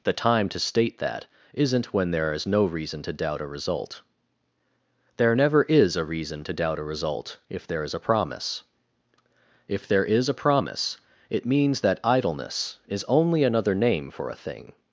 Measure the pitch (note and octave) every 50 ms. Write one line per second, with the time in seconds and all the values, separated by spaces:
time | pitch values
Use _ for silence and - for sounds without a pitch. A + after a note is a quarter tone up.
0 | _ G2+ F2+ - - A#2 A#2+ A2 G2+ F2+ - F2 - - - A#2 A#2 A2+ - _
1 | - - A2+ - - _ _ _ _ _ - - D3 C3 B2+ B2 A#2 - - G2+
2 | F#2 F2 E2+ E2 D#2+ D#2 D2+ D#2 - G2 G2 G#2 G#2 F2+ E2 E2 D#2 - - D2+
3 | C#2 - D#2 D2 E2 D2+ D2+ D2 D2+ C#2+ C#2+ C#2+ - - F2 C#2 G1+ - - -
4 | _ _ _ _ _ _ _ _ _ _ _ _ _ _ _ _ _ _ _ _
5 | _ _ _ - A#2 A#2 A#2 B2 C#3 D3 D3+ D3 C3+ - D#3 D3+ A2 F2+ - F2+
6 | D#2+ D2+ E2 E2 D#2 D2 D#2 D2+ D2 - F2 D#2+ E2 D#2+ D#2 D2+ D2+ D2+ D#2 D2+
7 | D#2+ D#2 C#2+ A#1 - - - _ _ _ F#2+ F2+ - - E2+ D#2+ D2+ C#2+ - E2
8 | - - A2+ A2 F#2+ D#2 - - - - - - _ _ _ _ _ _ _ _
9 | _ _ _ _ _ _ _ _ _ _ _ _ _ - G2 F#2+ - - G#2 F#2+
10 | F#2+ - G#2+ A#2 B2+ C#3 C#3 - - D3 C#3+ C#3 G2 - - - - - - -
11 | _ _ _ _ _ _ - G2+ - A#2 C3+ C#3+ C#3+ C#3 C#3 - - G2+ F2+ -
12 | - A2+ B2+ C3 A2 F2+ D#2 C#2 A#1+ - - - - - - _ _ - G2+ G2
13 | - - B2 D3+ E3 E3+ E3+ D#3 C#3 B2 A2+ A2+ G2 G#2+ F#2+ F#2+ A2+ A#2+ G2+ D#2
14 | C#2+ C2+ - - C2+ B1 A#1 - - - C2+ A1 - - - _ _ _